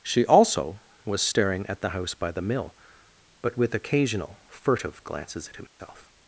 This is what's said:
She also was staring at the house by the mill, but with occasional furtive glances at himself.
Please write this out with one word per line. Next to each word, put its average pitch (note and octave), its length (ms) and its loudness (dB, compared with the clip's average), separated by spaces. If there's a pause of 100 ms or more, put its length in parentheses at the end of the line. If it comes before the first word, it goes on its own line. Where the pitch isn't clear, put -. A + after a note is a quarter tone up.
She - 220 2
also G#2+ 540 4 (260)
was G2+ 160 -2
staring G2 460 0
at G2 140 -8
the G2+ 80 -4
house F2+ 240 -6
by E2+ 180 -4
the F2 100 -6
mill, G#2 320 -4 (680)
but A#2+ 160 -2
with A#2+ 180 2
occasional A2 720 -2
furtive - 560 -2
glances D#2 460 -10
at - 80 -20
himself. - 520 -20 (180)